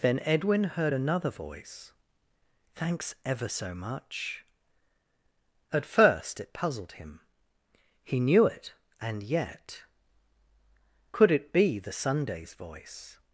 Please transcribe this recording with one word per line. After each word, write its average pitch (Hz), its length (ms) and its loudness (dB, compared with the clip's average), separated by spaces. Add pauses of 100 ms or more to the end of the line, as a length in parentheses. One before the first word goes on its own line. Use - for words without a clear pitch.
Then 127 220 2
Edwin 196 400 2
heard 156 320 0
another 143 400 0
voice: - 600 -14 (840)
"Thanks 170 400 -4 (100)
ever 123 240 -2
so 92 240 -6
much!" - 720 -8 (1300)
At 147 140 0
first 139 520 4
it - 140 -12
puzzled 123 400 -4
him. 76 300 -16 (800)
He 127 160 -2
knew 156 260 6
it, - 280 -4 (260)
and 107 240 -6
yet! 131 600 -6 (1300)
Could 208 180 8
it 147 220 0
be 175 260 4
the 95 140 -10
Sunday's 135 600 -4
voice? - 680 -16 (140)